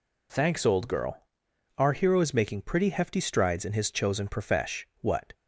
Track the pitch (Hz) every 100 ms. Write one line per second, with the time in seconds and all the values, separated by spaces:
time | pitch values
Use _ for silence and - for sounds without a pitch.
0 | _ _ _ - 160 165 123 95 120 78
1 | 62 - _ _ _ _ _ - 139 135
2 | 190 185 156 123 107 101 - 175 202 -
3 | 175 190 - - 90 87 92 107 104 -
4 | 101 98 101 - - 92 - - - _
5 | 107 85 - -